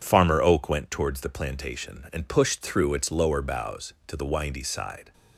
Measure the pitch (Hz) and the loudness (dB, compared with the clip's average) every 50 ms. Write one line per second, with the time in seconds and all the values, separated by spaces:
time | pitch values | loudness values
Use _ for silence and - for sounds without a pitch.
0 | - - - 95 90 85 78 73 - 87 87 71 - - 76 73 69 - - - | 2 6 6 8 8 6 6 6 6 6 6 6 4 0 -2 -2 -2 -6 -4 -2
1 | 73 71 69 67 - - - - 78 67 67 67 - 65 64 - - - - - | -2 -2 -2 -4 -8 -8 -6 -6 -6 -6 -6 -8 -8 -8 -8 -10 -10 -12 -14 -18
2 | - - - 82 76 - - 143 135 - - - - - - 101 78 71 71 69 | -18 -10 -10 -10 -8 0 2 2 2 2 0 -6 -8 -2 0 2 2 2 2 0
3 | - - 78 80 82 78 73 69 67 67 71 62 55 53 50 50 - - _ _ | -2 -2 0 2 2 2 2 0 -2 -4 -6 -6 -6 -8 -10 -10 -14 -14 _ _
4 | _ - - - 71 71 76 78 76 73 69 65 62 - - - 50 50 50 - | _ -12 -8 -6 -4 -4 -2 -2 -2 -6 -6 -8 -8 -8 -6 -6 -8 -10 -10 -16
5 | - - _ _ _ _ _ | -18 -20 _ _ _ _ _